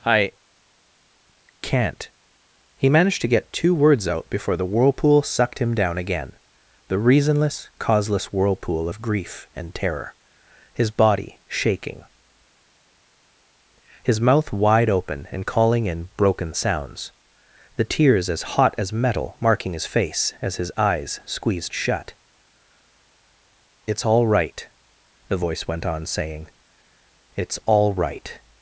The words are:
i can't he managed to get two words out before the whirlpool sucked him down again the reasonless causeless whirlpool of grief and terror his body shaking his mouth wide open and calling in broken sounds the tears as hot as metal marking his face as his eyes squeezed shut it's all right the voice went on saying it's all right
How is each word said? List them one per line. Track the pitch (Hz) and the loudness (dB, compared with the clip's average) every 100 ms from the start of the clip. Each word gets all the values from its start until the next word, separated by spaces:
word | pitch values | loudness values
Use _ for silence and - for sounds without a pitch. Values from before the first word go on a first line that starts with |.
i | 117 110 98 _ _ _ _ _ _ _ _ _ _ _ _ _ | 4 2 2 _ _ _ _ _ _ _ _ _ _ _ _ _
can't | - 131 101 - - _ _ _ _ _ _ | -2 0 0 -4 -18 _ _ _ _ _ _
he | _ 135 | _ 4
managed | 151 185 - | 4 4 0
to | 117 | 0
get | 117 - | 0 0
two | - 175 | -2 0
words | 170 151 135 90 | 4 6 4 2
out | 82 - | -4 -4
before | - - 87 | -4 -2 -2
the | |
whirlpool | 92 107 135 - 147 147 | 0 2 2 4 4 4
sucked | 143 - 120 - | 2 -2 -2 0
him | 117 | -2
down | 113 92 87 | 0 0 -2
again | 92 85 67 _ _ _ _ _ _ | -4 -6 -6 _ _ _ _ _ _
the | 95 | 2
reasonless | 120 139 147 147 151 - - _ | 6 6 4 2 0 -4 -16 _
causeless | - 107 104 101 - | 0 0 2 -2 -2
whirlpool | 98 101 95 - 80 82 | 0 0 0 -2 -2 -2
of | 101 | -6
grief | 113 107 85 - - | -4 -4 -4 -16 -16
and | - 85 | -14 -12
terror | - 92 76 - _ _ _ _ _ _ | -6 -4 -4 -10 _ _ _ _ _ _
his | - 110 | -2 -2
body | - 110 101 95 - _ | 4 4 2 -4 -16 _
shaking | - 117 92 - - - _ _ _ _ _ _ _ _ _ _ _ _ _ _ _ _ _ _ - | -2 -2 -2 -6 -14 -20 _ _ _ _ _ _ _ _ _ _ _ _ _ _ _ _ _ _ -6
his | - 107 | -2 2
mouth | 120 147 - | 4 2 0
wide | 101 107 113 117 | 0 4 4 4
open | 95 - 71 - | 0 -2 -10 -8
and | 90 | -8
calling | 95 - 113 120 | -4 2 2 2
in | 107 82 85 - | -2 -4 -8 2
broken | 101 92 82 | 2 2 -6
sounds | - 110 82 65 - - _ _ _ _ _ _ - | -4 -2 -4 -6 -12 -16 _ _ _ _ _ _ -4
the | |
tears | 113 - 151 104 87 | -4 2 4 4 0
as | 82 - - | -6 -4 0
hot | 131 - | 0 0
as | 95 | -4
metal | 110 123 107 65 - | -2 -2 -2 -6 -2
marking | 117 104 98 | 0 0 -2
his | 82 | -8
face | - - 85 - - - | -2 -2 -2 -4 -6 -6
as | 101 - | -8 -6
his | 90 - | -6 0
eyes | 107 85 71 - - | 0 0 -4 -12 -10
squeezed | - 117 92 - | -4 -2 -2 -6
shut | - - 98 - - _ _ _ _ _ _ _ _ _ _ _ _ _ _ _ _ - | -6 -4 -4 -6 -20 _ _ _ _ _ _ _ _ _ _ _ _ _ _ _ _ -8
it's | 107 113 | -4 2
all | 113 117 | 2 4
right | 101 82 - - _ _ _ _ _ _ | 2 0 -6 -20 _ _ _ _ _ _
the | 95 | -2
voice | 87 82 - | -2 -4 -6
went | 82 | -6
on | 90 80 80 | -4 -6 -6
saying | - 80 78 80 _ _ _ _ _ _ _ _ - | -6 -6 -8 -14 _ _ _ _ _ _ _ _ -8
it's | 92 - - | -8 -6 0
all | 107 104 | 2 2
right | 95 76 76 - - _ _ | 0 -2 -4 -14 -20 _ _